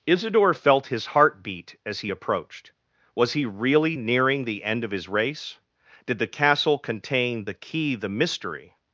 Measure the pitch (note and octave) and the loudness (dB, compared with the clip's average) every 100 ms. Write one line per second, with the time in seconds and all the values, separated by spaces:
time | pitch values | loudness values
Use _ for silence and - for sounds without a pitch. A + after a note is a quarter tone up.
0 | - F3+ A3 G#3+ G3+ D#3 C#3+ C3+ - A#2 | 2 0 2 2 2 4 4 4 2 -6
1 | - D3 D3 G2 G2 F2+ - - A2 G2+ | 0 4 4 4 -12 -12 -14 -14 -10 -8
2 | G#2 F#2 - G2 D2+ - - _ _ _ | -6 -6 -2 -4 -4 -20 -20 _ _ _
3 | _ - A#2+ D3+ B2+ G2 B2 D3 D#3+ D#3 | _ 0 2 2 -4 -2 2 4 2 -2
4 | A2+ B2 C3 C#3 A#2 G#2 G#2 A#2 A2+ G2 | 0 2 2 2 -2 -4 -4 -4 -2 -6
5 | E2+ G#2 A#2+ D3+ - - _ _ _ - | -2 -2 -2 -4 -14 -16 _ _ _ -16
6 | - A#2 A2+ - D3 D3 D#3+ C#3+ - A2 | -6 -4 -4 2 4 4 2 0 -2 -8
7 | - C3 B2 A#2 G#2 F#2+ - D#3+ D3+ A#2+ | -4 -2 -2 -4 -8 -10 -8 -4 -2 -2
8 | G2+ G#2 F3 - F#2+ D2 D2 _ _ | -4 -6 -6 -8 -10 -10 -14 _ _